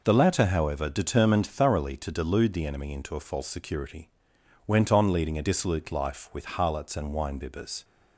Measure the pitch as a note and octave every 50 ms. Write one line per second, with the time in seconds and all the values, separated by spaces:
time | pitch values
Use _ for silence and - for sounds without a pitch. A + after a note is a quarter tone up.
0 | _ A2 G#2+ A#2+ D3+ F#3 E3+ - A2+ F#2 F#2+ F2 D#2 D2+ D2 C#2+ D2+ D2 D2 -
1 | G2 - - A#2+ A2 A2 G#2+ G#2 G2 - - - C#3 C#3 A2+ E2 C#2+ C#2 C2+ -
2 | - - D#2+ E2+ D#2+ E2 F#2+ G#2+ A2+ G#2+ E2+ F2 D#2 D2 C#2 C#2 C#2+ D2 D2 C#2
3 | C2+ - D#2+ D2 - - - C#2+ C2+ - - E2+ - - E2+ D2 C#2 - - D#2
4 | E2 _ _ _ _ _ _ _ _ _ _ _ _ - G#2+ A2 A2 - A2 G#2
5 | G#2 G2 F2+ E2+ D#2+ D#2 D#2 D#2 D2 G2 F#2 - - F#2+ E2 D#2 - - E2 D2
6 | C#2 C#2 C#2 - - - - C#2+ - - - - F2+ E2 D#2 D2+ D2 - - D#2+
7 | D2 D2 D2 D2+ D#2 C#2+ C#2 C#2 C#2+ C2 - C#2+ A#1 - - - - _ _ _
8 | _ _ _